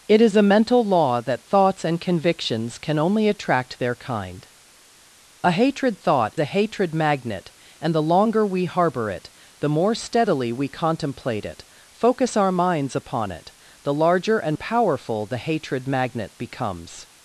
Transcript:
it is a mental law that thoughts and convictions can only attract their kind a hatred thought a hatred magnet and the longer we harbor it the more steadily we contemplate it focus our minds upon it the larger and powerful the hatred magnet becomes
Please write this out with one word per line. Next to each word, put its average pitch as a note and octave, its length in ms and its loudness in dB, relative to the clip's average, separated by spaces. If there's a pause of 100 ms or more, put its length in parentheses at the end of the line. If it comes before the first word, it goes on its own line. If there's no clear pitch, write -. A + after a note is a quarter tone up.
it G#3+ 120 6
is A3 160 6
a G#3+ 80 8
mental A3 400 4
law D#3+ 380 2
that A#2+ 260 -4
thoughts G3 380 2
and E3+ 160 0
convictions C#3+ 800 -2
can D3+ 200 -2
only G#3 280 0
attract D#3 520 -2
their B2 160 -2
kind F#2+ 520 -10 (960)
a F3+ 80 4
hatred A#3+ 480 0
thought B2 400 0
a C#3+ 120 -2
hatred G3 420 -2
magnet C#3 580 -2 (300)
and D#3+ 140 -2
the D#3 60 2
longer G#3 440 2
we F#3 200 -2
harbor C#3 440 0
it F2 200 -8 (300)
the D3 100 0
more F3 260 2
steadily D#3 560 0
we C3+ 160 -4
contemplate C#3 800 -4
it D#2+ 180 -12 (280)
focus B3 460 0
our F#3+ 140 2
minds F3 440 0
upon A2+ 360 -4
it - 220 -14 (300)
the C#3+ 100 -2
larger F3 440 2
and D#3 200 -2
powerful C#3+ 720 -2
the A#2+ 120 -6
hatred D3 480 -4
magnet B2+ 500 -4
becomes F#2+ 680 -10 (180)